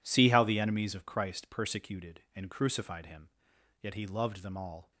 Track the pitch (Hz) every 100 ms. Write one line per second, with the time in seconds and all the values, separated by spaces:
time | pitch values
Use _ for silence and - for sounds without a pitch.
0 | - - 123 120 110 107 107 107 104 92
1 | - - 98 90 - - 107 107 - 95
2 | 87 80 _ 101 95 - 135 - - 85
3 | 80 80 76 _ _ _ _ _ 104 98
4 | 101 104 117 98 98 95 92 82 - _